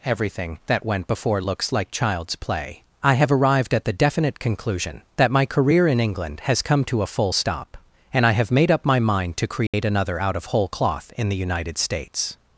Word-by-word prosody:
Everything 100 - -3
that - - 0
went 100 -5 -2
before 105 0 -1
looks 95 0 -3
like - - -2
child's 85 -1 -2
play. - - -7 0.2
I 140 - +6
have 145 +3 +3
arrived 135 -3 +3
at 115 -4 +1
the 110 - -1
definite 145 - +1
conclusion 95 - -4
that 130 - +6
my 135 +2 +3
career 150 +6 +4
in 130 -6 +3
England 90 -9 -3
has 130 -4 +2
come 145 -2 +2
to 120 -4 -1
a - - -3
full - - -1
stop, - - -2 0.4
and 130 -2 +4
I 115 - +7
have 115 +1 0
made 155 +8 +5
up 160 - +2
my 130 -3 +4
mind 95 -6 0
to - - -1
create 105 -3 -3
another 100 -3 -1
out 95 -1 -1
of - - -9
whole - - 0
cloth - - -3
in 115 -3 -2
the 95 -2 -2
United 85 -3 -4
States." - - -2
110 Hz, 210 wpm, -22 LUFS, 95-135 Hz, 0.4 s, I